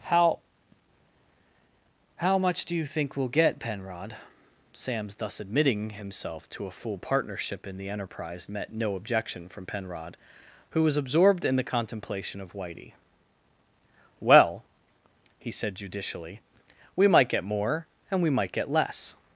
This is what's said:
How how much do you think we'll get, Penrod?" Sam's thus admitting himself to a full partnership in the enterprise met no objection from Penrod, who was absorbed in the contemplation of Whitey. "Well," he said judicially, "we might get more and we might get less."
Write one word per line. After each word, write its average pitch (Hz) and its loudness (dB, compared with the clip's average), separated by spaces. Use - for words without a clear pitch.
How 170 4
how 190 2
much 185 0
do 175 -4
you 165 0
think 147 -2
we'll 135 0
get, 156 4
Penrod?" 98 -8
Sam's 107 -4
thus 104 -4
admitting 110 0
himself 98 -6
to - -8
a 95 -8
full 104 -6
partnership 104 -4
in 95 -8
the 98 -8
enterprise 90 -8
met 104 -8
no 110 -2
objection 95 -2
from - -12
Penrod, 87 -8
who 160 2
was 151 4
absorbed 170 4
in 131 2
the 131 2
contemplation 110 -4
of 95 -12
Whitey. 90 -10
"Well," 110 6
he 117 -6
said 104 -4
judicially, 95 -10
"we 196 6
might 156 8
get 98 0
more 104 -2
and 185 0
we 170 4
might 113 2
get - -2
less." - 0